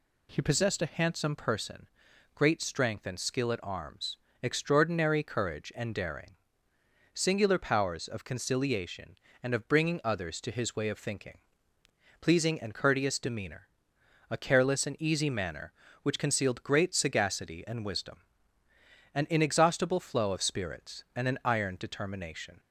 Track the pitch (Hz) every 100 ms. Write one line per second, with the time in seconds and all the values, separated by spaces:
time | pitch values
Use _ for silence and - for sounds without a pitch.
0 | _ _ _ - 147 143 196 - 165 -
1 | 165 - 151 151 - 107 - - - _
2 | _ - _ - 147 165 - - 123 101
3 | 101 90 - - 120 117 101 92 73 -
4 | - - _ _ 123 - - 143 165 170
5 | 156 156 147 - 95 73 - - 120 104
6 | 87 69 - - _ _ _ _ _ _
7 | _ - - 196 202 180 - 113 95 82
8 | - 110 - 123 - 131 139 110 87 -
9 | - - _ _ 123 120 - 147 160 170
10 | 117 101 87 - - 120 117 - 107 101
11 | - 98 - - _ _ _ _ _ _
12 | _ _ - 170 160 160 110 - 139 135
13 | 135 - 135 113 90 - _ _ _ _
14 | _ _ _ - - 131 131 139 147 135
15 | 156 156 151 117 90 73 80 _ - -
16 | 143 - 147 - 135 123 - 143 175 -
17 | 147 123 101 - 90 82 - 117 104 87
18 | - 82 _ _ _ _ _ _ _ -
19 | _ 143 147 160 156 - 165 - 175 185
20 | - 123 104 92 - 104 85 - - -
21 | _ - 127 135 127 113 101 95 110 -
22 | 101 98 82 78 - 85 _